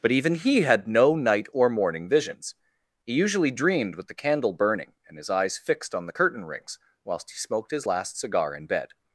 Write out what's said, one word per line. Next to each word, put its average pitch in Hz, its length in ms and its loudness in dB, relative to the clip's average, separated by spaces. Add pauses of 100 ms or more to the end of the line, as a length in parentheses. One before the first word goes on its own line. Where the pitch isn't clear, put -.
But 117 100 2
even 135 240 2
he 247 260 2
had 113 260 4
no 120 280 6
night 110 380 0
or 123 160 4
morning 90 400 -2
visions. - 460 0 (500)
He 117 80 -6
usually 180 380 2
dreamed 123 440 0
with 92 120 -12
the - 60 -18
candle 143 400 0
burning, 101 400 0 (140)
and 78 100 -18
his 76 120 -12
eyes 95 280 0
fixed - 360 -4
on 90 120 -6
the 85 80 -10
curtain 143 340 -2
rings, - 340 -14 (260)
whilst 90 260 -8
he - 60 -16
smoked - 340 -6
his - 160 -4
last 92 340 -4
cigar 80 360 -2
in 76 120 -14
bed. 82 220 -2 (260)